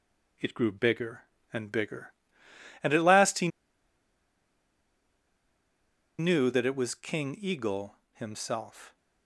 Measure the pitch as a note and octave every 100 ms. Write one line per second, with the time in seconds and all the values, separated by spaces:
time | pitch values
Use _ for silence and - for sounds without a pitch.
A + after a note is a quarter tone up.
0 | _ _ _ _ - - A2+ G2 A#2+ A2+
1 | A#2 A#2+ _ _ _ A#2 G#2+ A2+ G#2 B2+
2 | - _ _ _ - - - - D3 D3+
3 | E3 G3 G3 - E3+ _ _ _ _ _
4 | _ _ _ _ _ _ _ _ _ _
5 | _ _ _ _ _ _ _ _ _ _
6 | _ - E3+ E3 B2+ B2 A#2+ C3+ A#2+ -
7 | - E3 C#3 D3 G3 E3+ A2+ G2 G2+ _
8 | _ _ A2 G#2+ - A#2 G#2+ - - _
9 | _ _